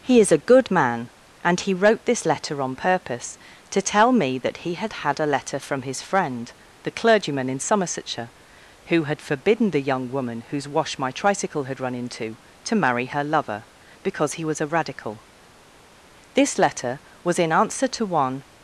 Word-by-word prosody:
He 250 -3 +6
is 205 -5 +6
a 160 -4 +4
good 250 -2 +7
man, 120 -9 +1 0.3
and 175 +1 +3
he 195 -1 -1
wrote 210 +4 +4
this 240 -6 +1
letter 150 -2 -1
on 130 0 -3
purpose 135 -6 -2 0.3
to 195 - +1
tell 215 +5 +5
me 130 - +2
that - - -4
he 175 +1 -5
had 220 +1 -7
had 145 0 0
a 155 - +1
letter 140 0 -2
from 140 0 -5
his 135 0 -6
friend, 130 -11 -2 0.3
the 155 - -5
clergyman 155 - +2
in 135 +1 -5
Somersetshire, 160 - -2 0.5
who 165 -1 +2
had 150 +1 -4
forbidden 205 - +1
the 145 -2 +1
young 130 -2 -2
woman 120 -3 -5
whose 145 -1 -5
wash 150 0 -2
my 130 -2 -3
tricycle 195 -3 -1
had 135 0 -8
run 125 -1 -4
into 120 -2 -8 0.3
to 230 - 0
marry 125 - +2
her 145 +2 -3
lover 140 -9 -1 0.4
because 160 -6 -2
he 165 - -7
was 155 0 -3
a 155 - 0
Radical. 140 -9 -4 1.1
This 270 -2 +3
letter 135 -6 +1 0.2
was 175 0 0
in 165 -3 +2
answer 240 +8 +3
to 230 -2 -3
one 135 -7 -1
150 Hz, 185 wpm, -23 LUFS, 130-190 Hz, 1.1 s, good